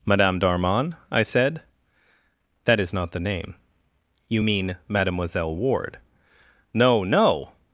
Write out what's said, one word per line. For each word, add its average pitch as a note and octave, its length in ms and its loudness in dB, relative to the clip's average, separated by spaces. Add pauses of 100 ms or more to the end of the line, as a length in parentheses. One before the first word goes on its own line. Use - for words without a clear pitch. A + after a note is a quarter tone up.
"Madame G2 340 4
d'Armand?" F#2+ 560 0 (140)
I A2+ 120 0
said. C3 400 0 (1040)
"That A#2 140 4
is F#2 140 -4
not F2+ 180 -4
the F2+ 80 -8
name. F#2 360 -6 (720)
You A2 160 0
mean G2 460 -2
Mademoiselle F2+ 680 -2
Ward." A2+ 440 -4 (760)
"No, A#2 300 4
no!" B2 520 0 (200)